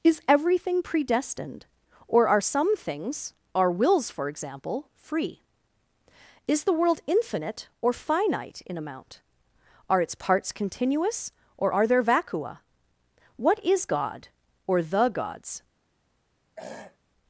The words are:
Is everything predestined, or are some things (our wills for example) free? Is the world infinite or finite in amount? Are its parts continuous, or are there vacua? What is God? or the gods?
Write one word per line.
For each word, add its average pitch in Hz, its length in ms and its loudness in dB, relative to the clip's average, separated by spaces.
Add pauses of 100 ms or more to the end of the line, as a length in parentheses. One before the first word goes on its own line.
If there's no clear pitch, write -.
Is 330 240 4
everything 349 540 2
predestined, 247 840 -4 (400)
or 233 200 6
are 202 140 4
some 311 380 0
things 165 560 -8 (200)
(our 185 160 4
wills 247 400 2
for 143 200 -6
example) 151 680 -8
free? - 460 -6 (1080)
Is 294 160 0
the 339 140 2
world 339 280 2
infinite 220 640 -2 (140)
or 240 100 2
finite 302 720 -2
in 175 120 -8
amount? 147 420 -12 (720)
Are 190 100 4
its - 160 -2
parts - 380 0
continuous, 277 800 -2 (240)
or 196 160 0
are 208 160 2
there 247 160 4
vacua? 180 560 0 (760)
What 302 260 2
is 370 220 2
God? - 440 -4 (380)
or 180 160 2
the 196 260 2
gods? - 540 -8 (1700)